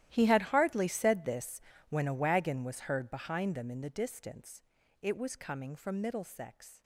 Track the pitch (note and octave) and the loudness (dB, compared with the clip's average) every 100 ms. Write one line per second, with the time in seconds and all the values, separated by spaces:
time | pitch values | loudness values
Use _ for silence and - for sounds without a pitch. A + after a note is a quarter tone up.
0 | _ - A3+ A3 - C4+ D#4+ G#3+ F3+ - | _ 4 6 6 6 4 4 2 0 4
1 | A3 G#3+ C#3+ B2 - - - - _ D3+ | 2 2 -2 -4 -6 -14 -18 -20 _ 0
2 | C#3+ C3 D3 F3+ D#3+ C3 B2+ B2+ - C3+ | 0 2 4 4 2 -4 -4 -8 -2 -2
3 | B2 C3+ - E3 G3 C#3 A#2+ B2 C#3+ G3 | -2 -10 -6 -2 -2 -2 -6 -6 -6 -4
4 | B3 - - - - - _ _ _ _ | -6 -6 -12 -14 -18 -20 _ _ _ _
5 | G3 G3+ B3+ - - C#3 C3 D3 G3 G3 | -6 -4 -6 -8 -8 -8 -8 -8 -6 -4
6 | A3 A#3+ F3 - A#2 _ - - | -4 -4 -8 -12 -14 _ -20 -20